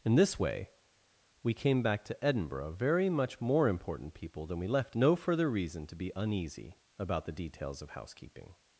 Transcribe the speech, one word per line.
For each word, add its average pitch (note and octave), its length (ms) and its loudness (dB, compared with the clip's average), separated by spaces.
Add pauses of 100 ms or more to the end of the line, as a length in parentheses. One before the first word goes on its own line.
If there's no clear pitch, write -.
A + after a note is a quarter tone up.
In A2+ 120 6
this F#3+ 240 6
way A#1+ 300 -2 (720)
we A#2 100 2
came C3 300 2
back G#2 220 0
to - 200 -8
Edinburgh D#2 460 0
very D3+ 380 2
much C#3+ 320 -2
more C3+ 260 4
important D#2+ 460 -2
people D#2+ 340 -8
than E2+ 120 -4
we F2+ 80 -2
left B2+ 280 -2
no C3+ 200 6
further E3 340 0
reason E2+ 380 -2
to F2 80 -14
be F2+ 200 -6
uneasy F#2 640 -4 (200)
about F2 300 -2
the E2 60 -6
details D2 500 -8
of D2 80 -14
housekeeping. - 680 -16 (240)